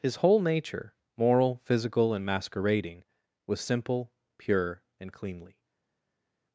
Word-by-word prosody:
His 130 -4 -1
whole 205 +5 +6
nature, 160 -3 -3 0.2
moral, 125 +2 +3
physical, 115 -2 +1
and 95 -1 -5
masquerading, 95 -2 -2 0.4
was - - -3
simple, 125 0 -3 0.3
pure, 90 -3 -1 0.2
and 95 0 -14
cleanly. 95 -2 -13
115 Hz, 110 wpm, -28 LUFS, 95-125 Hz, 0.4 s, whole